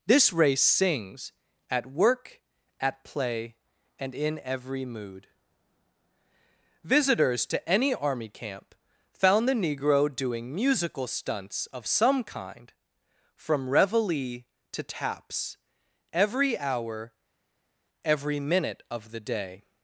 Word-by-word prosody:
This 250 Hz, -1 st, +8 dB
race 145 Hz, -5 st, +5 dB
sings 145 Hz, -, +3 dB, 0.4 s
at 125 Hz, -1 st, -1 dB
work, 240 Hz, -, +1 dB, 0.4 s
at 135 Hz, 0 st, -2 dB
play 115 Hz, -4 st, -4 dB, 0.4 s
and 135 Hz, -1 st, -6 dB
in 150 Hz, +2 st, -2 dB
every 130 Hz, +1 st, -5 dB
mood. 105 Hz, -6 st, -11 dB, 1.6 s
Visitors 265 Hz, -, +4 dB
to -, -, -4 dB
any 250 Hz, +9 st, +4 dB
army 130 Hz, -, -3 dB
camp 100 Hz, -2 st, -11 dB, 0.4 s
found 200 Hz, +5 st, +4 dB
the 190 Hz, -, +1 dB
Negro 145 Hz, +1 st, +3 dB
doing 125 Hz, 0 st, -4 dB
musical 180 Hz, -, 0 dB
"stunts" 100 Hz, -4 st, -4 dB
of 125 Hz, -3 st, -12 dB
some 255 Hz, -, +4 dB
kind 120 Hz, -, -12 dB, 0.6 s
from 140 Hz, -5 st, -2 dB
reveille 150 Hz, -, +2 dB, 0.3 s
to -, -, -5 dB
taps -, -, -5 dB, 0.5 s
every 235 Hz, +9 st, +2 dB
hour, 115 Hz, -5 st, -4 dB, 0.9 s
every 150 Hz, -1 st, 0 dB
minute 165 Hz, +5 st, -1 dB
of 110 Hz, -2 st, -8 dB
the 115 Hz, 0 st, -8 dB
day. 100 Hz, -2 st, -6 dB
135 Hz, 110 wpm, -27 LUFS, 120-185 Hz, 1.6 s, This